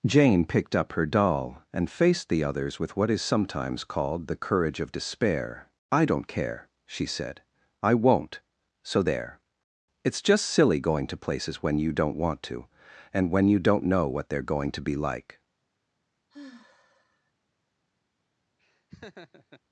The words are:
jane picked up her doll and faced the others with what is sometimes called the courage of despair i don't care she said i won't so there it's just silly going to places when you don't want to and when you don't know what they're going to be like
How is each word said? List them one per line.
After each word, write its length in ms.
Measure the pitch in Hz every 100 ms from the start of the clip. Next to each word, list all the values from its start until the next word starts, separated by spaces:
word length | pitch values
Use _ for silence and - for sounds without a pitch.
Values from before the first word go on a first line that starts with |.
jane 420 | 110 131 139 92
picked 300 | 82 113 -
up 180 | 92 80
her 120 | -
doll 560 | 78 104 101 71 65 - _
and 160 | 87 87
faced 420 | - 175 175 -
the 140 | 80
others 360 | 73 69 69 -
with 180 | 82 -
what 140 | 110
is 100 | 104
sometimes 640 | - 113 95 73 65 62
called 420 | - - 69 82
the 100 | 80
courage 440 | 80 - 95 80 73
of 120 | 76
despair 760 | - - - 110 73 58 58 - _ _
i 140 | 143
don't 200 | 147 76
care 440 | - - 64 57 - _ _
she 180 | -
said 360 | - - 65 - _ _ _ _
i 100 | 101
won't 460 | 117 120 98 - - _ _ _ _
so 220 | - 107
there 400 | 85 65 60 - _ _ _ _ _ _
it's 160 | 135 -
just 240 | - 208
silly 340 | - - 139 78
going 300 | 80 78 65
to 80 | -
places 440 | - 67 - 76
when 180 | 80 76
you 120 | 78
don't 240 | 76 76
want 280 | 69 82 73
to 240 | - 62 60 _ - - -
and 160 | 95 90
when 200 | 95 98
you 100 | 104
don't 240 | 95 101
know 240 | 87 92 73
what 220 | 67 -
they're 120 | 71
going 300 | 64 76 71
to 100 | -
be 140 | 71
like 460 | 71 73 62 - - _ _ _ _ _ _ _ _ _ 285 277 240 233 _ _ _ _ _ _ _ _ _ _ _ _ _ _ _ _ _ _ _ _ _ _ - 214 185 165 - _ - _